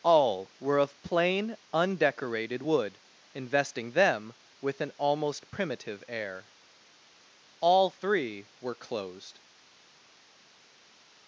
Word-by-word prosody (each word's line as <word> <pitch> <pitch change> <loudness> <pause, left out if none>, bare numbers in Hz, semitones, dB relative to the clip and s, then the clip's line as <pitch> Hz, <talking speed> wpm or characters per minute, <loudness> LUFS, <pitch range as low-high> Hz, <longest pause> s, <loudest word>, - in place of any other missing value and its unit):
All 95 - +5
were 145 +2 +2
of 140 0 0
plain, 190 +5 +1 0.2
undecorated 130 -9 +1
wood, 155 -9 0 0.3
investing 130 -2 -1
them 110 -1 +4 0.3
with 140 +1 -3
an 145 - -3
almost 145 0 -1
primitive 165 - -6
air. 105 -6 -8 1.1
All 185 +2 +7
three 120 - -2
were 125 -1 -6
closed. 95 0 -9
140 Hz, 90 wpm, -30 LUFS, 115-165 Hz, 1.1 s, All